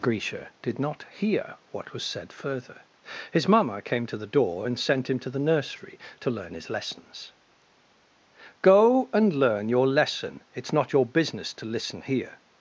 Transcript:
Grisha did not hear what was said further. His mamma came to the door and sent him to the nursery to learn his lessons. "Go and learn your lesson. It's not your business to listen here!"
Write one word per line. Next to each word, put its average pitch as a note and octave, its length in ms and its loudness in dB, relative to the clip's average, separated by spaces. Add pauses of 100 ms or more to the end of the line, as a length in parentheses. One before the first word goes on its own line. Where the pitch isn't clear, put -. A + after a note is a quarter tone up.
Grisha G#2+ 480 -2 (120)
did A#2 180 -4
not C#3+ 300 -4
hear - 460 -2 (140)
what - 220 -10
was - 120 -10
said - 280 -10
further. - 500 -8 (500)
His D#3+ 160 0
mamma D#3 340 4
came A#2+ 240 -2
to A#2 100 -8
the G#2+ 100 -8
door G#2+ 420 0
and B2 120 -2
sent C3 300 -2
him C3 120 0
to C3 100 -8
the C3+ 80 -6
nursery D3+ 600 -2 (220)
to C3+ 100 -2
learn F2+ 240 -8
his D#2+ 140 -12
lessons. - 640 -10 (1300)
"Go A3 500 8
and G#3 200 4
learn A2+ 360 2
your B2 180 4
lesson. C3+ 580 -2 (100)
It's - 180 -6
not D3 200 0
your C3+ 140 4
business A#2 480 -2
to - 100 -12
listen A2 380 -6
here!" B2+ 380 -4 (200)